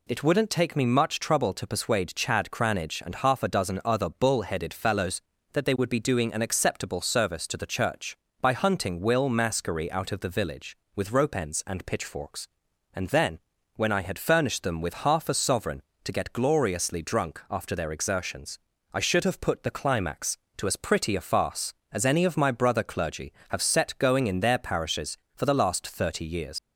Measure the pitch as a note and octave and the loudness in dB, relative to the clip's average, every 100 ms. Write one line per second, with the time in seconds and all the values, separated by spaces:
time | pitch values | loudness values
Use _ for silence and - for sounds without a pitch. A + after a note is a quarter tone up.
0 | - C3 D3 F3+ A3 D#3 F3 D3 B2 B2+ | -6 0 4 4 2 0 0 2 4 4
1 | D#3 - - D3+ A2+ - - G#2+ - G#2+ | 2 -2 0 2 2 -2 -6 -4 0 0
2 | F2 - - A2+ F#2+ - A#2 G2 D#2+ - | 0 -4 0 2 0 0 0 0 -2 -6
3 | - - C3+ C3+ G#2 G2+ F#2+ F#2 A#2 A2 | -8 0 2 2 2 2 0 -2 0 0
4 | F2+ - C3 C3+ F#2+ F#2 E2 - A2+ G#2 | 0 2 2 2 0 -4 -4 -2 0 2
5 | F2+ - _ _ _ D3 C#3 C3 B2 A#2 | 0 -4 _ _ _ -2 0 0 0 0
6 | C3 B2 A#2 A2 A2+ - - - F#2+ F2+ | 2 2 0 0 0 2 0 0 -4 -4
7 | - B2 G#2 E2 - F2 E2 - G#2 - | 0 2 2 -2 -6 -8 -6 0 -2 -2
8 | - - _ _ B2+ C3 G3 F#3 - F2 | -12 -14 _ _ 0 4 2 2 0 0
9 | G#2 B2 C#3 A#2 A2+ - - E2 E2 F#2 | 2 4 4 2 0 -2 -2 -2 -2 -4
10 | F#2+ G2 F#2+ G2 F2+ C2+ - - _ - | -4 -4 -4 -2 -2 -4 -14 -18 _ -4
11 | G2 B2+ D3 G2+ D2+ D#2 - F#2 - - | 0 2 2 -2 -4 -6 -4 -6 -4 -6
12 | - - D2 - - _ _ _ _ - | -6 -8 -10 -12 -14 _ _ _ _ -8
13 | F#2 D3 C3+ D#2+ _ _ _ - A2 G2+ | 0 2 2 -4 _ _ _ -2 0 0
14 | F#2 F2 - E3 C3+ - F#2+ E2 E2+ - | -2 -6 2 2 2 -2 -4 -2 -4 -2
15 | C#3+ D#3 - C#3 - A#2+ - C#2 _ _ | 0 2 0 -2 2 0 0 -8 _ _
16 | - G2 - - C3 D#3 A2+ F2 - F2 | -6 -4 -4 0 2 4 2 0 -2 -4
17 | D#2 A2+ E2+ - - F#2+ - F2+ D#2+ D#2 | -2 -2 -2 -8 -6 -6 -4 -4 -4 -4
18 | - F#2+ - - D2 - _ _ _ G2 | -2 -2 -4 -10 -14 -16 _ _ _ -2
19 | - F3 F#3+ - - C3 A#2+ - - A#2+ | 2 2 2 0 -2 0 -4 -2 0 2
20 | E2+ - - - _ - G2 - - G3+ | 0 -4 -6 -6 _ -4 -4 -4 0 2
21 | - F#2+ - G#2+ D#2 - - _ _ G#2 | 2 -4 2 2 2 -4 -8 _ _ 0
22 | B2 D3+ F3+ D#3 C#3 A#2+ B2 A#2 G2+ - | 2 4 2 2 0 4 2 2 -2 -2
23 | D#2+ - C#2+ _ - A2+ - E3 - - | -4 -4 -12 _ -8 -2 2 2 0 0
24 | C3 C3 A#2+ F#2 A2+ B2 - F2 D#2+ - | 2 4 2 2 2 2 0 -2 -2 -4
25 | D2+ - _ - - C#3 G2 - - - | -6 -10 _ -4 0 4 2 0 -8 -2
26 | F2 - D#2+ E2+ C#2 C#2 _ | -2 -2 -4 -4 -6 -10 _